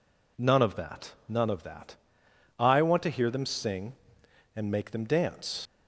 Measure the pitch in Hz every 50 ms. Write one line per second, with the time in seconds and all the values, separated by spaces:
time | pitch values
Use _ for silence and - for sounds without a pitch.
0 | _ _ _ _ _ _ _ - 120 131 135 135 120 101 - - 82 - - -
1 | - - - _ _ - 110 117 117 110 104 85 - 82 78 78 - - - _
2 | _ _ _ _ _ _ _ _ _ _ _ - 120 127 131 143 160 165 175 170
3 | - - 120 127 120 117 113 135 135 - - - - 110 98 92 95 117 131 _
4 | _ _ _ _ _ _ _ _ _ _ _ 110 107 104 101 104 101 - - 113
5 | 113 110 147 165 175 107 - - - - - - - _ _ _ _